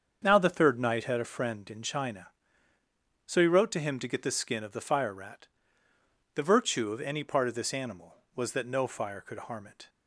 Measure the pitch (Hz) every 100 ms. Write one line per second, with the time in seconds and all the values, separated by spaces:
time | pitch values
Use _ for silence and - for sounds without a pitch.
0 | _ _ 196 202 180 - 156 120 123 117
1 | 120 120 - - 120 107 98 107 113 147
2 | 131 98 87 _ _ _ _ _ _ _
3 | _ _ - 180 170 180 220 170 147 131
4 | 123 131 139 - - 113 107 113 - 143
5 | 120 95 98 - - _ _ _ _ _
6 | _ _ _ - 147 226 240 - 107 110
7 | 143 151 - 143 127 117 - 135 127 92
8 | 82 - _ - 120 139 120 131 127 -
9 | 104 98 - 107 - 113 101 _ - _